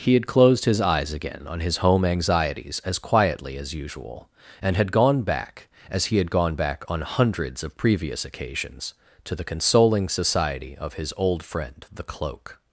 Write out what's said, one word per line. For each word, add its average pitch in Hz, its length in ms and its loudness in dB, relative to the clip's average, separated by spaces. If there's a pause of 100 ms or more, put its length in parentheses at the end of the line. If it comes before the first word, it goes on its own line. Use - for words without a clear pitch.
He 127 140 4
had 117 100 2
closed 127 400 6
his 107 160 2
eyes 76 320 0
again 71 320 -10
on 82 140 -8
his 82 180 -2
home 92 280 6
anxieties 85 800 -2
as 92 140 -6
quietly 82 580 0
as 69 200 -10
usual, 64 540 -12 (300)
and 95 160 0
had 98 160 0
gone 131 300 4
back, 85 460 -6 (240)
as 95 140 -2
he 107 120 0
had 90 140 0
gone 85 240 2
back 73 340 -4
on 82 120 -4
hundreds 82 640 -2
of 76 140 -10
previous 80 480 0
occasions, 67 720 -10 (320)
to - 100 -4
the - 80 -8
consoling 107 640 4
society 71 680 -2
of 76 160 -8
his 80 240 -8
old 90 260 0
friend 71 480 -8
the - 120 -12
cloak. - 580 -10 (120)